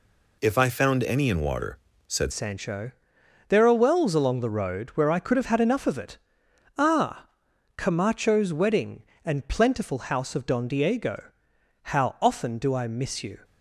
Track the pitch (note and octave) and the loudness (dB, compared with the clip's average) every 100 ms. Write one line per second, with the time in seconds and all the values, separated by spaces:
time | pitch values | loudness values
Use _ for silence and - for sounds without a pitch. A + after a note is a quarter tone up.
0 | _ _ _ _ A2 A2+ B2+ - C3+ C3 | _ _ _ _ 0 4 2 2 2 2
1 | A#2 B2+ C#3 E2+ D2 B1 G#1+ - _ _ | 0 0 2 0 0 -2 -6 -10 _ _
2 | _ - C#2+ - G#2+ G2+ - G2+ A#2+ _ | _ -4 -4 -4 -6 -6 -8 -8 -8 _
3 | _ _ _ _ _ G3+ A#3 A#3 B3 F4 | _ _ _ _ _ 4 6 6 4 4
4 | C#4 D#3+ C3+ B2 A#2+ G#2 F#2+ F#2 A#2+ - | 4 2 2 0 -2 -2 -4 -4 -6 0
5 | D3 F3 - B3 - A3+ A#3 C4+ - C3+ | 0 0 0 -2 2 0 2 0 -2 -4
6 | F2+ - _ _ _ _ _ - D4+ D#4+ | -10 -18 _ _ _ _ _ 0 2 2
7 | D#3 - - _ _ _ _ - G3 E3+ | -2 -6 -20 _ _ _ _ -4 -2 2
8 | G3+ A3+ - G#3+ G3 D3+ G#3 G#3 G#2+ G#2+ | 0 0 2 2 2 0 2 0 -2 -12
9 | _ _ E3+ C#3+ - - A#3+ B3 - C3 | _ _ -4 -4 -4 2 2 2 -4 -6
10 | - C3 C3 D3+ B2 B2 B2 C#3 D3+ A#3+ | -4 -4 -4 -6 -2 -2 -2 0 0 0
11 | B2 G#2 - _ _ _ _ _ - D3 | -4 -8 -14 _ _ _ _ _ -4 0
12 | B2+ - A#3 - B2+ A#2 C#3 C3 A#2+ A#2 | 0 2 0 0 -6 -2 -2 -2 -4 -4
13 | C3+ - G#2+ G2 _ _ | -6 -6 -10 -14 _ _